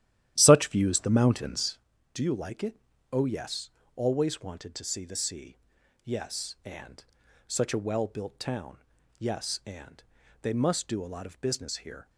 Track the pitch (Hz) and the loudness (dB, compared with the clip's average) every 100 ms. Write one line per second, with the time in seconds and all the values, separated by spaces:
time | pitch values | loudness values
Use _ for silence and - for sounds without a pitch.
0 | _ _ _ - - 147 - 101 98 92 | _ _ _ 6 10 10 8 0 2 2
1 | 104 117 123 110 69 62 - - _ _ | 4 6 6 4 -4 -4 -6 -8 _ _
2 | _ - 156 113 95 113 214 - _ _ | _ -4 -2 -2 -6 -6 -6 -8 _ _
3 | _ 131 135 92 - - - _ _ - | _ 0 0 -2 -6 -10 -10 _ _ 0
4 | 123 131 156 - 95 87 87 - - - | 0 2 0 -2 -10 -10 -12 -10 -8 -8
5 | 87 95 - 82 65 - _ _ _ _ | -6 -6 -4 -6 -14 -20 _ _ _ _
6 | - 117 82 - - - 101 78 65 67 | -6 -6 -6 -8 -10 -12 -14 -14 -16 -20
7 | - _ _ _ _ - 117 113 104 110 | -20 _ _ _ _ -2 0 0 -2 -2
8 | 107 107 98 _ - 123 73 - _ _ | -2 -6 -10 _ -6 -6 -8 -18 _ _
9 | _ _ 117 107 - - - 87 67 - | _ _ -4 -4 -6 -8 -10 -14 -16 -20
10 | - _ _ _ 117 117 151 175 - 110 | -20 _ _ _ -4 0 0 0 -4 -6
11 | 87 90 95 - 127 - 80 - 78 71 | -4 -10 -12 -6 -4 -4 -8 -10 -12 -16
12 | - | -18